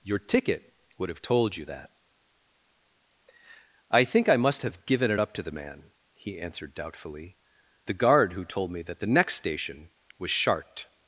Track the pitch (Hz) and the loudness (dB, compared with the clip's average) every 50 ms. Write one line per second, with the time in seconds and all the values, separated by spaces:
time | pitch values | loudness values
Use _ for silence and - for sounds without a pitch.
0 | _ 98 101 101 _ - - 254 - - 85 - - - _ _ _ _ _ - | _ -2 -2 -2 _ 2 0 2 2 0 -4 -4 -6 -20 _ _ _ _ _ -8
1 | 92 87 82 - - - 120 120 117 107 92 80 76 71 71 67 69 - _ _ | -6 -6 -6 -10 -2 2 2 4 4 2 -2 -6 -10 -10 -12 -12 -14 -20 _ _
2 | _ _ _ _ _ _ _ _ _ _ _ _ _ _ _ _ _ _ _ _ | _ _ _ _ _ _ _ _ _ _ _ _ _ _ _ _ _ _ _ _
3 | _ _ _ _ _ _ _ _ _ - - - _ _ _ _ _ _ - 120 | _ _ _ _ _ _ _ _ _ -20 -20 -20 _ _ _ _ _ _ 4 4
4 | 127 - - 233 233 214 156 120 123 139 135 - - 117 87 - _ - 131 120 | 4 6 4 2 4 6 4 4 4 2 2 0 -4 -6 -8 -8 _ -2 0 2
5 | 127 110 107 104 107 - - - 87 80 76 76 73 73 69 71 73 - _ _ | 2 0 2 0 0 -2 -4 -8 -8 -6 -8 -8 -10 -12 -14 -16 -20 -20 _ _
6 | _ _ _ _ - 104 98 85 85 87 85 - 87 71 73 - 76 80 - - | _ _ _ _ -12 -10 -10 -8 -8 -8 -8 -8 -10 -10 _ -10 -10 -10 -12 -14
7 | - 80 76 76 80 92 _ _ _ _ _ _ _ _ _ _ _ - 101 92 | -14 -14 -12 -12 -14 -16 _ _ _ _ _ _ _ _ _ _ _ -8 -4 2
8 | 123 120 - 139 120 92 87 98 90 - - 98 95 87 90 87 82 - 85 _ | 4 6 6 6 4 2 -2 -8 -8 -6 -4 -4 -4 -2 -4 -8 -8 -10 -8 _
9 | 101 104 123 170 180 - - - - 95 78 - - - 69 71 78 - _ _ | 0 4 4 4 4 2 -2 -2 -2 -2 -4 -4 -6 -10 -12 -16 -20 -20 _ _
10 | _ _ _ _ 90 85 - - - 131 98 78 - _ _ - - _ _ _ | _ _ _ _ -6 -4 -2 0 2 2 0 0 -2 _ _ -16 -16 _ _ _
11 | _ | _